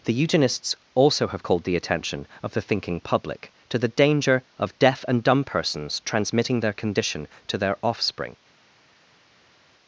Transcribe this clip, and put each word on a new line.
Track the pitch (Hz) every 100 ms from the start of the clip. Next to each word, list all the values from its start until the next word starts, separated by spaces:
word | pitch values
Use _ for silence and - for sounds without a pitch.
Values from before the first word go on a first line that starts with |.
The | -
Eugenists | 117 160 170 131 - - - _
also | 127 147 - 104
have | 92
called | - 90
the | 85
attention | 85 - 87 - 73 69 -
of | 123
the | 110
thinking | - 104 - 85
public | - 110 78 - - _ _
to | 120
the | 117
danger | - 143 147 139 131 _ -
of | 101 _
deaf | 131 131 -
and | 123
dumb | 127 131
persons | 143 87 80 78 73 -
transmitting | - 113 101 113 117 123
their | 110
condition | 98 110 101 - - 73 - -
to | 101
their | 98 -
offspring. | 113 - - - 62 58 _ _ _ _ _ _ _ _ _ _ _ _ _ _